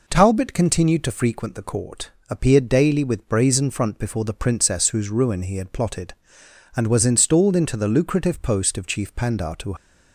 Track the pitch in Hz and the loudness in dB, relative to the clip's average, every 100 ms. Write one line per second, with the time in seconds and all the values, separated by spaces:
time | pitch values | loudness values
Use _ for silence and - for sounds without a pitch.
0 | _ 160 208 220 262 - 170 - 165 160 | _ 6 6 6 -2 0 0 2 2 2
1 | 135 - 120 110 110 - - 101 90 - | -2 -2 -2 -2 -10 -10 -8 -8 -10 -14
2 | - _ _ - 127 139 120 127 151 147 | -16 _ _ -2 4 4 4 2 2 0
3 | 135 110 _ 110 131 127 139 - 113 - | -2 -4 _ 0 2 2 -2 -2 -4 -4
4 | 107 110 107 107 127 117 - 87 - 113 | -6 -4 -6 -4 -4 0 0 0 -2 -2
5 | 104 110 127 92 90 95 92 - 113 - | -2 0 0 -2 -4 -6 -8 -4 -4 -4
6 | 90 - _ - - - _ - 110 117 | -6 -8 _ -20 -20 -20 _ -2 2 4
7 | 123 117 - 160 202 180 156 110 104 123 | 4 2 2 4 4 2 0 -2 0 0
8 | 175 185 180 - - 101 98 - 95 - | 0 0 -2 -4 -2 -2 -2 -6 -8 -6
9 | 98 - 120 110 82 80 101 90 _ _ | -6 -4 -2 -2 -4 -8 -10 -10 _ _
10 | _ | _